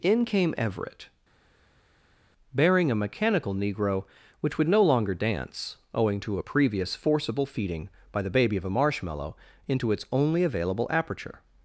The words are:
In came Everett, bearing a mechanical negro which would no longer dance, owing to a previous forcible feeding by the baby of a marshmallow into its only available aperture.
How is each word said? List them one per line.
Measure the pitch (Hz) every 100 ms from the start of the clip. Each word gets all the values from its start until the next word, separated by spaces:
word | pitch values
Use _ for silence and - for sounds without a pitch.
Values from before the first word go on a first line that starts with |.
In | 180 233
came | 233 202 175 -
Everett, | 113 92 - - - _ _ _ _ _ _ _ _ _ _ _ _ _ _
bearing | 127 165 185 165
a |
mechanical | 110 104 - 220 202 104
negro | 98 101 101 101 98 - - - _
which | 151 -
would | 156
no | 208
longer | 190 123 101
dance, | 90 107 85 - - - - _
owing | - 110 101
to | 110 95
a |
previous | - 143 139 101 92 -
forcible | 156 151 - 117 135
feeding | - 98 82 95 - -
by | 104
the | 95
baby | 123 120 101
of | 92
a |
marshmallow | 104 147 - 85 73 76 - - - -
into | 131 117
its | 104 -
only | 131 151 165
available | 180 98 87 98 117
aperture. | 160 - - - - _ _